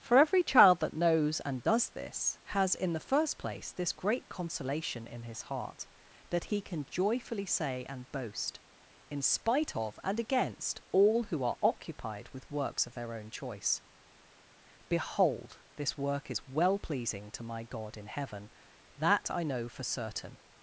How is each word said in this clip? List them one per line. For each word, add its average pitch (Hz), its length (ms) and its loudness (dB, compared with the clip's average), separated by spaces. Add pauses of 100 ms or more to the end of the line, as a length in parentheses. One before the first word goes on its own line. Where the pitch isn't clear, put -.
For - 160 6
every 320 240 8
child 202 380 8
that - 160 -2
knows 160 460 4
and 131 220 -4
does 220 280 2
this - 560 -6
has, 190 320 0
in 175 160 0
the 160 80 -2
first 294 360 0
place, - 360 -6
this 175 200 -2
great 220 360 -2
consolation 143 800 -4
in 120 160 -8
his 117 180 -8
heart, - 460 -8 (420)
that 170 140 0
he 208 160 0
can 156 280 -4
joyfully 208 560 0
say 131 440 -2
and 127 240 -10
boast - 480 -6 (500)
(in 143 120 -2
spite - 520 0
of 110 300 -2
and 214 160 0
against 220 600 -2 (120)
all 214 320 6
who 139 180 -2
are 120 200 2
occupied 110 680 -2
with - 200 -12
works 143 380 -2
of 120 80 -16
their 117 180 -6
own 110 160 -8
choice): 110 520 -4 (1080)
"Behold, 160 680 0 (160)
this - 240 -4
work 139 320 -2
is - 160 -6
well 175 320 2
pleasing 110 540 -4
to - 100 -10
my 117 220 -6
God 110 320 -8
in 104 100 -10
heaven, 104 440 -8 (460)
that 170 360 0
I 170 100 0
know 127 260 -2
for - 140 -10
certain." - 560 -6 (240)